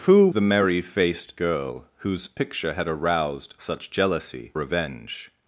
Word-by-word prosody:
Who 195 +1 +9
the 105 - +1
merry 100 -3 +4
faced 85 -1 -1
girl 70 -7 -3
whose 95 -3 -4
picture - - -3
had 85 -2 -3
aroused 80 -3 -1
such - - -7
jealousy - - -1
revenge? 80 -7 -4
85 Hz, 130 wpm, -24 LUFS, 80-95 Hz, -, Who